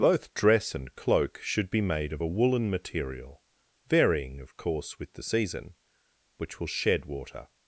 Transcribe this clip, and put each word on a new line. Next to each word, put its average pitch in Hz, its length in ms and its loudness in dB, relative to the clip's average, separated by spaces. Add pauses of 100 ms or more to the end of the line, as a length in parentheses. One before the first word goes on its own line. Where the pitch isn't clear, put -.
Both - 320 2
dress 107 400 4
and 67 220 -8
cloak 85 480 2
should 98 260 -2
be 110 100 2
made 78 320 0
of 78 120 -4
a 82 60 0
woolen 113 440 2
material, 65 720 -6 (480)
(varying 78 500 2
of 65 160 -16
course 78 420 -4
with - 140 -10
the - 120 -14
season,) 107 500 -2 (640)
which - 200 -8
will 82 140 -6
shed 90 320 0
water. 69 460 -10 (180)